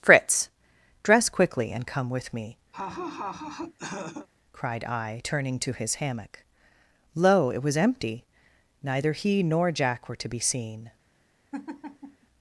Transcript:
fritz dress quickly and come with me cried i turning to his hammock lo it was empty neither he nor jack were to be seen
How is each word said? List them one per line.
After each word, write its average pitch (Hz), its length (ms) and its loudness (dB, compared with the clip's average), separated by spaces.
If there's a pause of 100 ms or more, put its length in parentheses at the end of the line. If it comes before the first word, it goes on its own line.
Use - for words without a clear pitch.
fritz - 480 6 (540)
dress 226 240 6
quickly 123 440 2
and 123 140 -6
come 127 240 -4
with 123 220 -4
me 113 260 -8 (2000)
cried 117 320 -6
i 113 400 -6
turning 135 360 -2
to 131 120 -4
his 110 220 -4
hammock 120 460 -6 (760)
lo 175 360 6
it 120 120 -4
was 143 160 0
empty 139 480 0 (560)
neither 139 320 0
he 202 280 2
nor 170 300 2
jack 127 380 -2
were 120 60 -8
to - 120 -12
be 117 120 -6
seen 113 520 -6 (1500)